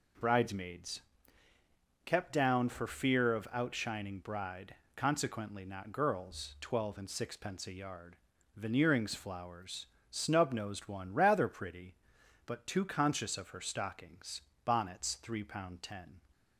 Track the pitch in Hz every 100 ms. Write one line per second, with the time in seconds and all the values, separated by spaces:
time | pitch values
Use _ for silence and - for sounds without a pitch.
0 | _ - 117 107 98 98 90 87 - -
1 | _ _ _ _ _ _ _ _ _ _
2 | - 175 180 151 131 127 123 - 117 -
3 | 135 127 120 113 98 120 123 - 120 107
4 | 101 98 - 104 92 92 95 - _ -
5 | 135 151 - - 107 104 95 95 104 104
6 | 147 95 92 - - - - 120 107 101
7 | 98 - 117 - 107 92 - 92 98 90
8 | 87 87 _ _ _ 104 110 123 160 135
9 | 104 - 101 90 90 87 92 - - _
10 | _ - - 160 160 117 101 101 - 98
11 | 92 107 190 180 120 - 95 87 92 _
12 | _ _ - _ - 120 - 185 190 -
13 | 147 143 107 - 92 92 - - 98 -
14 | 85 85 - - - _ - 117 95 90
15 | - - - 113 101 104 92 90 - 98
16 | 82 92 _ _ _